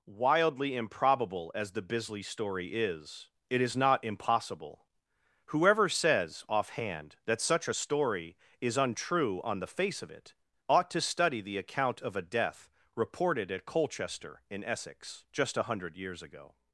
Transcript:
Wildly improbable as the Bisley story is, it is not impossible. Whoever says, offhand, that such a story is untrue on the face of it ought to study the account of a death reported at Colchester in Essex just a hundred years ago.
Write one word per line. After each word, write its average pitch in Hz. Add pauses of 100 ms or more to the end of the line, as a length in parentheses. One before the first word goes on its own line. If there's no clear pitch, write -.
Wildly 135
improbable 113
as 101
the 104
Bisley 110
story 95
is, 90 (200)
it 127
is 120
not 135
impossible. 98 (600)
Whoever 190
says, 107
offhand, 98
that 113
such -
a 120
story 110 (240)
is 120
untrue 127
on 101
the 90
face -
of 80
it - (340)
ought 170
to 165
study 147
the 98
account 123
of 104
a 98
death 92 (260)
reported 117
at 92
Colchester -
in 98
Essex -
just -
a 107
hundred 90
years 92
ago. 73 (200)